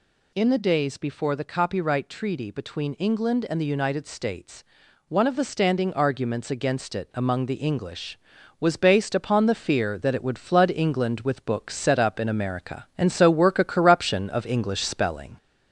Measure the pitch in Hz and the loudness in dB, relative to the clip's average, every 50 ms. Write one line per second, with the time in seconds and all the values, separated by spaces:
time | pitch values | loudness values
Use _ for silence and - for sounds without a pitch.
0 | _ _ _ _ _ _ _ 190 220 240 262 247 196 196 170 156 143 139 - - | _ _ _ _ _ _ _ 0 2 2 2 2 2 2 2 2 0 -2 -4 -6
1 | - 147 - - 160 147 143 135 151 - - 175 175 175 - 185 165 156 143 139 | -8 -8 -6 -2 -2 -2 -2 -2 -6 -6 0 -2 0 0 0 -2 0 0 0 -2
2 | 127 _ - - 220 208 185 135 117 101 - 139 135 - - 160 147 143 139 _ | -2 _ -10 -6 -4 -4 -4 -4 -6 -6 -8 -10 -12 -8 -6 -4 -4 -4 -4 _
3 | 180 214 226 208 226 233 240 247 220 - 160 165 156 143 143 139 139 135 139 151 | -2 -2 0 0 0 -2 -2 -2 -2 -2 -4 -2 -2 -2 -2 0 -2 -2 -2 -4
4 | 143 - - - - 110 92 85 - - - - _ _ _ _ _ _ _ _ | -8 -10 -12 -6 -6 -6 -6 -8 -14 -20 -20 -20 _ _ _ _ _ _ _ _
5 | _ _ 156 185 226 277 254 285 269 - - - 202 180 185 180 185 185 - 139 | _ _ 0 0 2 2 0 -2 -4 -4 0 2 2 2 2 2 0 -2 0 2
6 | 147 143 131 131 127 120 117 120 117 - 143 117 135 131 131 131 - - - 101 | 0 0 0 -2 -4 -2 -2 -4 -4 -6 -6 -2 -2 -2 -2 -2 -6 -8 -8 -8
7 | 85 _ - 123 123 127 123 127 131 120 135 - 131 151 151 127 - 87 87 - | -8 _ -6 -4 -2 0 0 0 -2 -4 -4 -4 -2 -4 -4 -4 -6 -10 -12 -12
8 | - - - _ _ _ - - - - _ _ 151 165 156 - - 185 196 214 | -14 -14 -14 _ _ _ -20 -20 -20 -20 _ _ -2 -2 0 4 4 6 6 6
9 | - - - 190 - - 208 208 220 226 226 - - - 147 127 110 104 104 92 | 2 0 -4 -4 0 2 2 4 4 2 0 0 0 0 0 2 0 -2 -4 -2
10 | 92 135 127 117 - 131 120 - - - 175 180 185 180 - - 160 160 139 127 | -2 -2 -2 0 -2 -4 -6 -6 -4 2 4 4 4 4 2 0 0 0 0 0
11 | 123 113 117 110 117 135 131 - _ - 107 104 _ - - - - 151 139 123 | 0 0 -2 -2 -2 -4 -4 -4 _ -2 -2 -2 _ -10 -12 -2 0 2 2 4
12 | 117 107 - - 113 113 110 107 101 95 92 87 _ - - - - _ _ - | 2 0 0 -2 -2 -2 -2 -2 -2 -4 -4 -8 _ -12 -14 -14 -14 _ _ 0
13 | 180 180 - - 180 170 165 151 170 190 - - 180 - - 185 170 175 175 - | 0 0 4 6 6 6 6 6 4 4 4 2 -2 0 0 4 6 6 6 6
14 | - - - 92 98 101 - 120 - - 123 120 104 98 98 - - - - - | 4 -2 -2 -2 -2 -2 -4 -4 -2 0 -2 -2 0 -2 -4 -4 -4 -6 -2 0
15 | 104 87 78 73 69 - - - _ _ _ _ _ _ | -2 -2 -2 -6 -14 -16 -18 -20 _ _ _ _ _ _